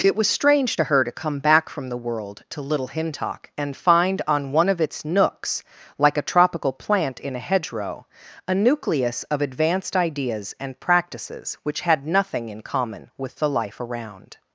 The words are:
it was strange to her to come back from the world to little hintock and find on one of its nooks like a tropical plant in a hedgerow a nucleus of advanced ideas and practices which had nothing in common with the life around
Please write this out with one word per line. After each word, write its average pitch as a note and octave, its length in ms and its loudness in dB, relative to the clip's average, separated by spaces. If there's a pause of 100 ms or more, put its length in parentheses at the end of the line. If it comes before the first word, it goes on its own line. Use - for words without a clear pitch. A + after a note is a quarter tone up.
it G3 120 4
was G#3 120 0
strange C#4+ 500 2
to - 100 0
her C#3 180 4
to A#2+ 80 0
come D3 300 -4
back D#3 280 6
from C3 200 -8
the B2 80 -6
world A2+ 540 -6
to D3+ 100 -8
little C#3 260 -2
hintock C#3+ 680 -6
and C#3+ 180 -4
find F3+ 540 4
on C#3+ 240 0
one E3 160 4
of F#3 100 2
its - 280 -2
nooks - 580 0 (340)
like D3 200 4
a C#3+ 40 0
tropical F3 520 2
plant F3 440 -2
in C3+ 160 -8
a B2 60 -6
hedgerow A2+ 640 -4 (400)
a F#3 80 -2
nucleus F#3+ 720 0
of C#3+ 160 -2
advanced D#3 560 -2
ideas C#3 640 -2
and C3+ 200 -10
practices - 840 -2
which - 180 -4
had D3 260 2
nothing D3+ 440 -2
in G#2+ 100 -10
common A2 560 -4
with C3+ 200 -8
the D3+ 120 0
life A#2 320 -2
around A2+ 560 -8 (180)